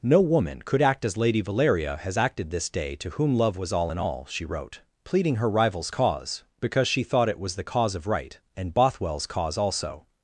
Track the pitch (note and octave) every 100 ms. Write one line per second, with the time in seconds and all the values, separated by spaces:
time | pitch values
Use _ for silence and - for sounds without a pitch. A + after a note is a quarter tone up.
0 | A#2+ E3+ F3 D#3+ D#2+ C2 - C3+ C#3 C3+
1 | A2+ G2+ A#2 A2 G2 G2+ D3 F#2 D2+ D2
2 | F#2+ G2+ B2+ - E2 E2+ - F#2 C#2+ C#2+
3 | F2+ - D3 A#2+ A2+ F2 F2+ F2+ E2+ E2+
4 | F2 C2 C2+ - D#2 E2 D2 - _ _
5 | - F#3 E3+ A#2 A2+ G#2+ A2+ F#2 E2 -
6 | B2 C#2+ B1+ - _ _ A#2+ C3+ B2 -
7 | A2+ B2+ A2+ - F#2 F#2+ - B2 A2 F#2+
8 | D#2+ G2 C2 - _ - F#2 G2 C3 -
9 | E2+ D2 - - E2 D#2 G2+ - D2+ D2
10 | _ _